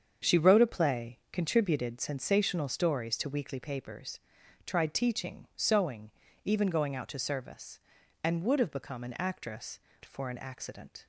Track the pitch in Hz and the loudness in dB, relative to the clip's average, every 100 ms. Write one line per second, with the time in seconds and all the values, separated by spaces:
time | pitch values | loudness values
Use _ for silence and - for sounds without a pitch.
0 | _ _ - 170 170 214 233 - 151 123 | _ _ 2 6 8 8 6 4 2 2
1 | 117 120 _ - 165 233 190 156 120 120 | -4 -14 _ -4 2 2 2 0 0 -4
2 | - 139 - 202 - 175 143 - 170 139 | -6 -6 0 2 2 -2 -4 0 0 0
3 | 113 - 143 147 135 131 - 135 - 107 | -2 -4 -2 -4 -4 -8 -4 -6 -6 -12
4 | - - _ _ - _ - 175 160 - | -12 -14 _ _ -20 _ -2 0 0 2
5 | 240 220 - - - - - 214 170 110 | 0 0 -6 -10 -18 -4 2 4 2 -4
6 | 107 _ _ _ - 208 202 160 143 135 | -12 _ _ _ 0 2 2 2 0 -2
7 | - 135 - 139 123 - - - _ _ | -6 -6 -4 -4 -6 -16 -16 -18 _ _
8 | _ _ 165 170 185 277 190 131 - 123 | _ _ 0 0 2 2 2 0 -8 -8
9 | 123 - 185 - - 107 - - _ _ | -8 -4 -4 -4 -8 -8 -12 -14 _ _
10 | - - 131 123 131 127 - 104 80 - | -14 -8 -6 -6 -10 -10 -10 -10 -14 -16